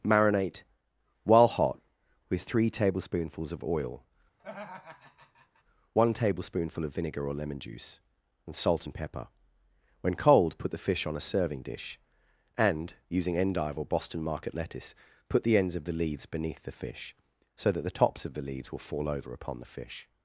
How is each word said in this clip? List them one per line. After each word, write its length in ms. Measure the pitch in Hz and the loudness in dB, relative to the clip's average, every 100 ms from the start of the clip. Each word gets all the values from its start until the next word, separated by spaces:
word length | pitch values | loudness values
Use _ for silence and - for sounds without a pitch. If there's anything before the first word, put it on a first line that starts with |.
Marinate, 600 | 104 107 107 101 95 - _ _ _ _ _ _ | 4 6 6 2 -2 -6 _ _ _ _ _ _
while 220 | 95 113 120 | 8 8 8
hot, 320 | - 71 - _ _ _ _ _ | 6 0 0 _ _ _ _ _
with 140 | 90 | -6
three 300 | - 117 113 | 0 0 2
tablespoonfuls 800 | - 101 92 - 87 80 - 78 | 2 2 2 -2 -4 -4 -6 -6
of 120 | 80 | -6
oil, 400 | 62 82 62 62 _ _ _ _ - 202 208 180 160 - - _ - _ _ _ _ _ _ | -2 -2 -2 -8 _ _ _ _ -16 -14 -14 -16 -20 -20 -20 _ -20 _ _ _ _ _ _
one 200 | 110 117 | 4 4
tablespoonful 720 | 110 110 87 - 92 82 - | 4 2 2 -2 -2 -2 -2
of 100 | 78 | -4
vinegar 340 | 80 82 73 71 | -2 -4 -2 -4
or 60 | |
lemon 260 | 71 76 71 | -4 -4 -6
juice, 400 | 58 57 - - _ _ _ _ - | -8 -10 -14 -14 _ _ _ _ -12
and 80 | 76 | -2
salt 320 | 95 82 76 | 2 2 -2
and 80 | |
pepper. 340 | - 76 71 53 _ _ _ _ _ _ _ | -8 -8 -8 -12 _ _ _ _ _ _ _
When 140 | - | -2
cold 440 | 90 147 131 85 - | 2 6 8 6 -2
put 140 | - | -8
the 60 | 80 | -4
fish 280 | - 87 85 | -2 0 -2
on 120 | 78 | -2
a 80 | - | 0
serving 360 | 101 85 69 | 0 0 -2
dish, 380 | - 55 - - _ _ _ _ _ - | -8 -8 -10 -14 _ _ _ _ _ 2
and, 380 | 107 78 82 - _ | 2 2 -6 -12 _
using 260 | 90 85 85 | 0 0 0
endive 420 | 95 87 76 73 | 0 0 -4 -4
or 60 | |
Boston 400 | 73 85 - 85 | -2 -2 -2 -4
Market 300 | 80 76 - | -4 -4 -6
lettuce, 420 | 76 82 65 - - _ _ _ | -6 -6 -8 -10 -12 _ _ _
put 160 | 123 | 0
the 140 | 120 107 | 4 4
ends 180 | 92 85 | 4 -2
of 80 | |
the 80 | 78 | -4
leaves 340 | 82 82 73 - | -2 -2 -2 -6
beneath 380 | 80 80 78 | -4 -4 -6
the 80 | - | -12
fish, 420 | - 64 - - _ _ _ _ - | -10 -10 -10 -14 _ _ _ _ -2
so 120 | 107 | 0
that 120 | 85 | 0
the 100 | 80 | -6
tops 320 | - 120 - | 2 2 2
of 100 | - | -8
the 80 | 71 | -8
leaves 300 | 69 67 64 | -6 -8 -10
will 80 | 65 | -12
fall 300 | - 73 73 | -8 -4 -4
over 240 | 71 65 | -4 -8
upon 260 | 62 - 62 | -10 -10 -10
the 60 | 60 | -12
fish. 420 | - 60 - - _ | -14 -12 -14 -16 _